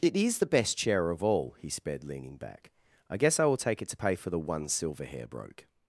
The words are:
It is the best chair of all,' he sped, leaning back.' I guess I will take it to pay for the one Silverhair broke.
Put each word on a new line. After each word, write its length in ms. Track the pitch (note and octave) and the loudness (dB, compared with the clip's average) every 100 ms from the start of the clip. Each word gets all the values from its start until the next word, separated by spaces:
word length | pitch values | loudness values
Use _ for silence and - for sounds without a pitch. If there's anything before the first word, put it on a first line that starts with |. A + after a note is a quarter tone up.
It 140 | E3+ | 4
is 240 | G3 A3+ A3+ | 4 2 2
the 100 | - | 4
best 300 | C#3 A2 - | 4 2 0
chair 340 | A#2 G2+ E2+ | 2 2 2
of 120 | E2+ | 2
all,' 340 | G#2 G2 B1 - | 2 2 0 -8
he 100 | D2 | -10
sped, 360 | - D2+ C#2 | -8 -6 -6
leaning 320 | C#2 C#2 C2 C#2 | -8 -10 -10 -12
back.' 340 | A#1 G1+ - _ _ _ _ | -14 -14 -20 _ _ _ _
I 60 | G2 | 2
guess 220 | D3+ D#3+ | 2 4
I 80 | D3+ | 4
will 100 | C3 | 4
take 240 | A#2+ A2 | 0 -2
it 80 | G#2 | -6
to 80 | |
pay 200 | - G2+ | -2 0
for 160 | F2+ - | 0 0
the 80 | E2+ | -2
one 280 | D2+ D#2+ D2 | -2 -4 -2
Silverhair 640 | - E2 C#2+ C2+ C2 A1+ | -2 -2 -6 -10 -10 -10
broke. 380 | A#1+ G1+ - _ _ | -12 -12 -16 _ _